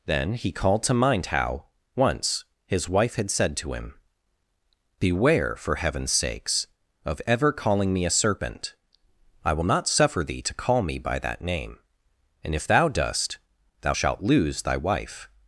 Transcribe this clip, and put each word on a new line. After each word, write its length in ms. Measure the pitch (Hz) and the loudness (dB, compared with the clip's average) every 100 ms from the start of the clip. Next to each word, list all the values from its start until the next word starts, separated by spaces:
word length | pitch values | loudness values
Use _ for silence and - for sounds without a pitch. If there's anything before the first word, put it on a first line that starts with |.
Then 280 | - 73 73 | 0 -2 0
he 180 | 117 98 | -2 -4
called 320 | - 95 107 | 0 2 2
to 100 | - | 2
mind 340 | 123 131 107 - | 2 2 2 0
how, 380 | 73 60 65 _ _ _ | -2 -2 -4 _ _ _
once, 500 | - 127 64 - - - _ | 0 0 2 -4 -4 -8 _
his 240 | _ 92 - | _ -4 2
wife 260 | 95 120 | 2 2
had 140 | - 98 | 0 -4
said 260 | - 92 73 | 0 0 -2
to 160 | 73 | -6
him," 220 | 60 57 - _ _ _ _ _ _ _ _ _ _ | -8 -10 -16 _ _ _ _ _ _ _ _ _ _
Beware, 560 | 92 87 131 151 64 | 0 4 4 4 0
for 200 | 53 - | -4 -4
Heaven's 360 | 73 82 69 65 | -2 -2 -2 -2
sakes, 560 | - 65 55 - - - _ _ _ | 0 0 -6 -2 -2 -4 _ _ _
of 160 | - - | -6 -4
ever 260 | - 117 - | -2 2 2
calling 420 | - 113 101 98 | 0 0 2 2
me 120 | 92 | 2
a 40 | 87 | 2
serpent. 680 | - 107 98 58 - - _ _ _ _ _ _ _ | 2 2 0 -6 -8 -12 _ _ _ _ _ _ _
I 100 | 82 | -2
will 100 | 78 | 0
not 240 | 87 160 - | 2 0 0
suffer 360 | - 147 - | 4 4 2
thee 180 | 71 65 | -4 -6
to 100 | - | -8
call 280 | - - 123 | -4 0 2
me 180 | 87 65 | 0 -4
by 200 | 62 65 | -4 -4
that 220 | 60 58 | -4 -6
name, 380 | 87 87 57 55 _ _ _ _ _ _ | -4 -4 -6 -14 _ _ _ _ _ _
and 100 | - | -4
if 140 | 78 - | -4 4
thou 200 | 113 165 | 4 4
dost 520 | 104 60 - - - _ _ _ _ | 0 -2 -2 -6 -8 _ _ _ _
thou 120 | 71 | -2
shalt 320 | 64 71 55 | 0 0 0
lose 400 | 101 147 76 69 | 2 4 2 -2
thy 140 | - 67 | -2 -2
wife." 520 | 82 85 55 - - _ | 0 -2 -4 -14 -18 _